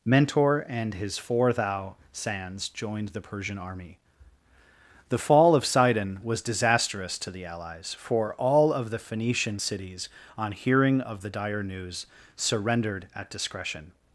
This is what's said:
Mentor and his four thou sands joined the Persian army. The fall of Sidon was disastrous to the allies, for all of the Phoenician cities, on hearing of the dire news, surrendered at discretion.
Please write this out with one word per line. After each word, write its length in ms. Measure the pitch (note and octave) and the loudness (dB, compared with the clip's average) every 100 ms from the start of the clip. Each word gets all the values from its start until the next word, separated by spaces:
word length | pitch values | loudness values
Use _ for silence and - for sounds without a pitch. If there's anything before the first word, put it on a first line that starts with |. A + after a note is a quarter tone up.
Mentor 600 | A2+ C3+ D3 D3+ C#3+ D3 - | 6 6 6 4 4 2 -2
and 280 | A#2+ A2 | -4 -4
his 220 | G2 G2+ - | -4 -6 -8
four 360 | - A#2+ B2 | -2 2 4
thou 420 | A#2+ G#2 G2 G2 G#2 _ | 2 0 -2 -8 -14 _
sands 580 | - A#2 G2+ F#2 F#2+ - | -8 -6 -6 -8 -10 -10
joined 400 | - A2 G#2+ G#2 | -8 -6 -4 -6
the 120 | G#2 | -8
Persian 360 | - G#2 G2 G2+ | -10 -8 -8 -8
army. 400 | F2+ F#2 F2 - _ _ - _ _ _ _ _ _ _ _ | -10 -12 -14 -20 _ _ -20 _ _ _ _ _ _ _ _
The 80 | B2 | -4
fall 380 | - D3+ E3+ | 6 8 8
of 100 | D3+ | 6
Sidon 540 | - C3 B2 G#2+ G2 F#2+ | 4 4 4 4 -2 -6
was 180 | A2+ A2 | -4 -4
disastrous 800 | - G2+ A#2 A#2 - G2+ F2+ - | -2 0 4 4 2 -6 -8 -8
to 140 | - | -10
the 160 | F#2 F2 | -10 -10
allies, 500 | E2+ E2 E2 E2+ - | -10 -12 -12 -14 -14
for 360 | - A#2 G#2+ | -2 0 0
all 380 | - B2+ D3 D#3 | -2 4 6 4
of 180 | C#3 A2+ | 2 -4
the 80 | A2 | -8
Phoenician 600 | - A2 A#2 A#2+ A#2 G2+ | -6 -2 0 0 -2 -4
cities, 540 | - G2+ F#2+ F#2 - - - - | -6 -6 -10 -12 -14 -16 -18 -8
on 160 | G#2+ | -6
hearing 480 | G2+ B2+ C3 C3+ C3+ | -2 4 6 6 4
of 220 | A#2+ G#2 | 0 -10
the 80 | G2+ | -8
dire 320 | G#2 G#2 G#2 | -6 -4 -4
news, 440 | G2 F#2+ F2+ F2+ - - - - | -6 -8 -10 -12 -14 -20 -20 -6
surrendered 720 | - A2+ G#2 A#2 G#2+ G2 F#2 - | -2 0 2 0 0 -6 -10 -14
at 140 | G2 | -12
discretion. 600 | G2 - F#2+ F2+ D#2 D#2 _ _ | -10 -8 -8 -10 -10 -14 _ _